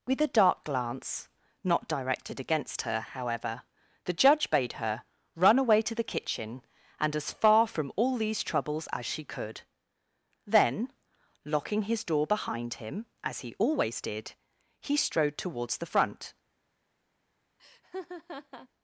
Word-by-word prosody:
With 265 +2 +1
a 300 -8 +4
dark 185 -2 +4
glance, 130 -3 -4 0.3
not - - +1
directed - - -3
against - - -1
her, - - -1
however, 115 -2 -4 0.4
the 180 - -1
judge 280 - +6
bade 125 - +2
her 110 -2 -3 0.3
run 190 +9 +7
away 220 -5 +5
to 225 +1 -3
the 230 0 -2
kitchen 115 +4 -4 0.4
and 150 0 +1
as 150 - -3
far 220 +1 +6
from 155 -9 -4
all 250 +4 +2
these 220 -1 -1
troubles 150 +1 -2
as 120 - -3
she 155 - -4
could, 110 -4 -7 0.9
then, 220 +3 +4 0.5
locking 155 +8 -1
his 225 +2 -2
door 150 -2 +2
behind 120 - -2
him, 190 - -8 0.2
as - - -3
he 120 -3 -9
always 225 - +1
did, 110 +1 -6 0.5
he 290 - -1
strode 150 - +2
towards 120 -9 -3
the 170 - -7
front. - - 0
165 Hz, 135 wpm, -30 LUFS, -, 0.9 s, run